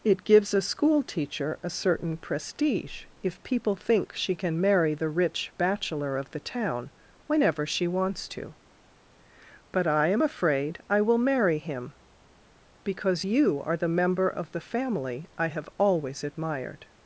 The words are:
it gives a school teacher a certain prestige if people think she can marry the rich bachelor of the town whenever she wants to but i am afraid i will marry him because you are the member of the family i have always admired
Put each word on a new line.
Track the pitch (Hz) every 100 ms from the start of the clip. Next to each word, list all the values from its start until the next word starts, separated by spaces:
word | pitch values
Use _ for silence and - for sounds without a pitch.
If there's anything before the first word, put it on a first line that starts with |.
it | 226 190
gives | - 214 202
a | 202
school | 190 - 294 302
teacher | - - 143 - 143 -
a | 170
certain | - 190 - 165 160
prestige | - 151 - - 302 208 - - - -
if | 190 -
people | - 240 226
think | 196 - 220 -
she | - -
can | 180 180 160
marry | 190 196 160
the | 151 160
rich | 156 175 - - -
bachelor | 180 202 - 151 143 135
of | 135
the | -
town | - 247 202 123 135 _ - _ -
whenever | 302 214 151
she | 147 - 175
wants | 180 190 196 -
to | - - - _ _ _ _ _ _ _ - - - _
but | 185 170
i | 151 156
am | 214
afraid | 302 - 170 139 147 - -
i | 208
will | 208 233
marry | 247 269 196 156
him | 160 131 127 - - - _ _ _ _ _ _
because | - 185 196 175
you | 190 240 262 143
are | - 165
the | 170
member | 170 180 185 185
of | - 170
the | 170
family | - 240 262 190 131 123 170 -
i | 165
have | 156 143 -
always | 202 175 135 139
admired | 147 - 160 143 127 - - _